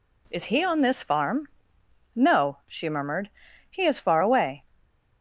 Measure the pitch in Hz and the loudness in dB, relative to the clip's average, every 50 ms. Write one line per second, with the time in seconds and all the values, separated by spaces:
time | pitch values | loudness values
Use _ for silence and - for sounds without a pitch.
0 | _ _ _ _ _ _ - 175 - - 202 294 359 370 330 311 269 247 247 - | _ _ _ _ _ _ -8 -6 -4 0 0 0 0 0 0 2 2 2 0 -2
1 | - - 147 151 143 151 214 294 302 - _ _ _ _ _ _ _ _ _ _ | -2 -2 0 0 0 -2 -2 -4 -6 -10 _ _ _ _ _ _ _ _ _ _
2 | _ _ _ 226 254 339 311 175 143 143 139 _ _ _ - - - 156 151 147 | _ _ _ 2 2 4 4 4 2 0 -4 _ _ _ -12 -8 -6 -4 -4 -4
3 | 139 143 151 180 202 - _ - - - - - _ _ - - 370 320 262 - | -4 -4 -6 -6 -8 -10 _ -20 -20 -20 -20 -20 _ _ -6 -2 0 0 0 0
4 | - 185 165 160 180 214 254 247 175 135 139 143 _ _ _ _ _ _ _ _ | 0 2 2 2 4 2 2 2 2 -2 -4 -12 _ _ _ _ _ _ _ _
5 | _ _ _ _ | _ _ _ _